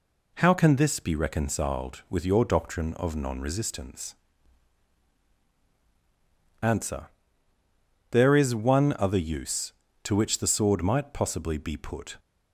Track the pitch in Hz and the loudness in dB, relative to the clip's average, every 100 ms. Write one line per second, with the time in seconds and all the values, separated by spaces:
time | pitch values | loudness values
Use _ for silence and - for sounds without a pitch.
0 | _ _ _ - 170 180 160 135 151 - | _ _ _ 0 2 6 6 6 2 0
1 | - 76 78 85 71 - 71 65 65 - | -2 0 0 -2 -4 -2 -2 -2 -6 -12
2 | _ 92 90 101 120 85 - - 80 - | _ -4 2 2 4 0 0 -6 -6 -4
3 | 87 78 67 65 69 92 110 - 65 - | -6 -4 -6 -6 -6 -6 -8 -10 -16 -14
4 | - - _ _ _ _ _ _ _ _ | -16 -18 _ _ _ _ _ _ _ _
5 | _ _ _ _ _ _ _ _ _ _ | _ _ _ _ _ _ _ _ _ _
6 | _ _ _ _ _ _ 113 107 - 67 | _ _ _ _ _ _ 0 0 -2 -10
7 | - _ _ _ _ _ _ _ _ _ | -12 _ _ _ _ _ _ _ _ _
8 | _ 120 135 143 135 117 113 135 143 - | _ 4 6 6 4 0 2 4 2 2
9 | 98 98 82 73 64 - - _ _ _ | 0 0 0 -6 -4 -8 -8 _ _ _
10 | - 101 107 - 104 - 104 98 90 131 | -2 0 0 -2 -2 2 2 2 2 0
11 | 139 - 98 87 80 76 80 73 - 73 | -2 -4 -4 -4 -6 -6 -6 -8 -10 -12
12 | - - _ _ _ | -14 -20 _ _ _